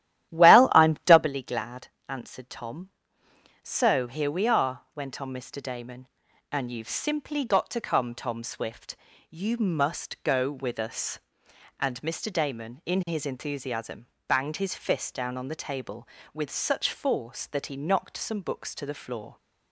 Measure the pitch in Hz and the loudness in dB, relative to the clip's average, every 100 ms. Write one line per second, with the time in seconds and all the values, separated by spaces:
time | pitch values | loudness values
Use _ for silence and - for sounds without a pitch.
0 | _ _ _ 165 170 214 262 165 160 151 | _ _ _ 8 12 12 10 8 6 4
1 | - 165 156 135 - 120 110 123 - _ | 8 8 8 -6 -4 -6 -6 -10 -14 _
2 | - 135 - - 123 - 117 147 190 _ | -10 -10 -10 -14 -14 -10 -10 -10 -12 _
3 | _ _ _ _ _ _ - - 233 143 | _ _ _ _ _ _ -8 2 4 4
4 | 123 139 147 165 220 220 131 131 _ - | 0 -2 -2 0 2 2 2 -4 _ -10
5 | 139 - 135 127 - - 135 123 120 127 | -8 -6 -6 -6 -8 -8 -8 -8 -10 -14
6 | 127 _ _ _ _ 147 123 120 110 - | -18 _ _ _ _ -4 -2 -6 -6 -4
7 | - 302 - 294 247 196 - 233 - 143 | -4 -4 -4 -6 2 0 0 -8 0 0
8 | 123 120 131 117 113 - 113 - - - | 0 -6 -6 -6 -8 -6 -6 -6 -18 -18
9 | _ - _ 160 202 233 202 160 143 - | _ -20 _ -6 -4 0 0 2 0 0
10 | - - - 131 135 135 131 117 110 - | -10 -6 0 0 0 -2 -4 -4 -6 -4
11 | - - _ _ _ - - _ 139 123 | -8 -8 _ _ _ -20 -20 _ -4 -2
12 | 156 170 220 175 147 117 113 127 - 185 | -6 -6 -4 -2 -2 -4 -10 -10 -2 -2
13 | 175 160 143 131 147 143 135 113 - 80 | -2 -4 -4 -6 -6 -6 -4 -4 -6 -12
14 | 120 _ - 135 139 156 190 - - 147 | -16 _ -2 0 0 -4 -6 -6 -2 -2
15 | - - 123 127 131 - - 135 120 107 | -2 -6 -4 -4 -6 -8 -6 -6 -8 -12
16 | - - - 151 147 - - - - - | -14 -20 -16 -8 -6 -4 -4 -2 -4 -4
17 | 285 180 117 - - 143 - 139 151 196 | -2 -2 -4 -12 -6 -6 -6 -6 0 0
18 | - - - 214 165 113 - - 139 143 | -2 -10 -6 -6 -4 -6 -8 -8 -8 -8
19 | - 117 107 - _ _ _ | -8 -8 -10 -18 _ _ _